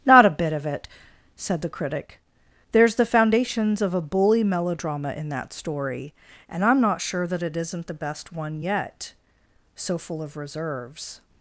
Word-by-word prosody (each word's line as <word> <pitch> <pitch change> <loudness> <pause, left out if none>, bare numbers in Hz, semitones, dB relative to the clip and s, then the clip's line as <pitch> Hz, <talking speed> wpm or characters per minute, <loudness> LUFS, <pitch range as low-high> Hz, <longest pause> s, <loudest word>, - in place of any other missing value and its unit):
"Not 255 -3 +12
a - - +8
bit 160 -1 -2
of 150 -1 -4
it," 145 -1 -5 0.5
said - - -3
the - - -4
Critic. - - -7 0.5
"There's 230 -1 +7
the 240 - +4
foundations 225 -1 +3
of 190 -2 0
a 180 - 0
bully 195 +8 +3
melodrama 170 -6 -2
in 150 0 -8
that 130 -3 -6
story, 140 -2 -6 0.3
and 175 +4 -4
I'm 245 +4 +6
not 210 -5 +2
sure 180 -1 -2
that 180 0 -4
it 170 -1 -4
isn't 170 +1 -5
the 175 - -7
best 150 0 -8
one 155 -2 -7
yet 190 +6 -4 0.6
so 180 -3 -3
full 165 -1 -8
of 150 0 -12
reserves." 145 -2 -8
170 Hz, 175 wpm, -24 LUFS, 150-205 Hz, 0.6 s, Not